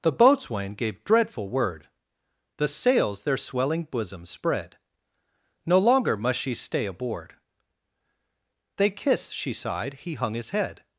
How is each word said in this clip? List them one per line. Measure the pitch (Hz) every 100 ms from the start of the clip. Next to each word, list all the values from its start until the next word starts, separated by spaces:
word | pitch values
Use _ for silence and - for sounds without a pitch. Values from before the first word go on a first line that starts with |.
The | 165
boatswain | 135 247 285 - 107 98
gave | 101 113 101
dreadful | - 226 226 - 98
word, | 123 107 80 - _ _ _ _ _ _ _
The | 147
sails | - 247 262 113 101
their | - 131
swelling | - 123 135 165
bosom | 160 123 101 92
spread; | 87 - 170 120 85 _ _ _ _ _ _ _ _ _
No | - 185
longer | 208 262 175 107
must | 120 123
she | 135
stay | 117 - 151 104
aboard: | 92 127 92 82 - _ _ _ _ _ _ _ _ _ _ _ _ _ -
They | 202
kiss, | 202 285 214 -
she | - 147
sighed, | 110 113 87 117
he | 139 180
hung | 127 113
his | 113 -
head. | 208 127 85 _